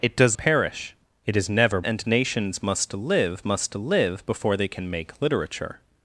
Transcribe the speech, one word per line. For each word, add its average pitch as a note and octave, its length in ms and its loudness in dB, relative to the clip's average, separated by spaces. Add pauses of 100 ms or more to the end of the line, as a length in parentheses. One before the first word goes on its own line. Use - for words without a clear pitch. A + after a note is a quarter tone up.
It - 160 -2
does B2 180 6
perish; - 600 0 (300)
it G#2+ 100 0
is G2 140 2
never G#2+ 300 4
and A2 260 -2
nations A#2 560 0
must G2 320 -2
live G2+ 520 -2
must - 320 -2
live A2 500 0
before G#2+ 320 0
they G2 100 0
can F#2 220 -6
make E2+ 320 -8
literature. A2 600 -4 (240)